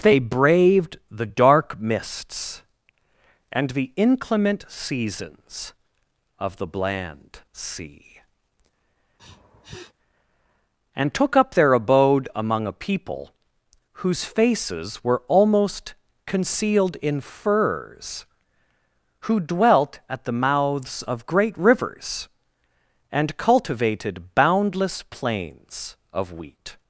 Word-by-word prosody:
They 215 -7 +7
braved 160 - +4
the 115 +2 -6
dark 130 +8 +5
mists 110 -2 -6 0.9
and 130 +1 -2
the 130 -1 -4
inclement 210 -3 +1
seasons 110 - -8 0.6
of - - -6
the - - -7
Bland 95 -6 -7
Sea, 70 -1 -12 2.7
and 140 +2 -1
took 280 0 +1
up 265 0 +5
their 130 -3 +5
abode 135 +3 +4
among 110 -1 -2
a 100 - -5
people 195 -1 -7 0.6
whose 180 -2 -2
faces 120 - -1
were 125 0 +1
almost 205 0 +3 0.3
concealed 195 0 0
in 145 -1 -2
furs, 215 - -3 1.0
who 225 0 0
dwelt 175 - +3
at 130 - -9
the 125 - -5
mouths 140 +2 -1
of 120 -1 -7
great 200 +3 +1
rivers 235 +8 +1 0.8
and 155 +1 -1
cultivated 110 - 0
boundless 190 +1 +2
plains 105 - -8
of 95 -2 -6
wheat. 80 -3 -16
140 Hz, 95 wpm, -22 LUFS, -, 2.7 s, They